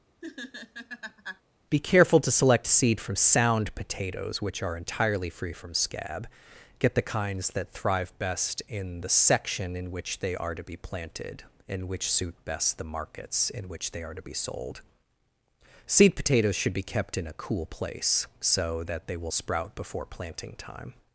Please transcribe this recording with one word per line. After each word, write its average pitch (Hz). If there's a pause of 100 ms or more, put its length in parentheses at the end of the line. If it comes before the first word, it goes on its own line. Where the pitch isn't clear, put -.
(1700)
Be 151
careful 170
to 131
select 127
seed 113
from -
sound 117
potatoes 98
which 98
are 87
entirely 92
free 85
from 85
scab. - (520)
Get -
the 113
kinds 101
that -
thrive 92
best -
in 92
the -
section -
in 90
which -
they 90
are 85
to 85
be 87
planted - (260)
and 92
which 92
suit 87 (100)
best -
the 80
markets -
in 98
which -
they 82
are 80
to 80
be 73
sold. - (1040)
Seed -
potatoes 107
should -
be 95
kept -
in 85
a 78
cool 85
place - (160)
so 82
that 85
they 90
will 82
sprout -
before -
planting -
time. - (180)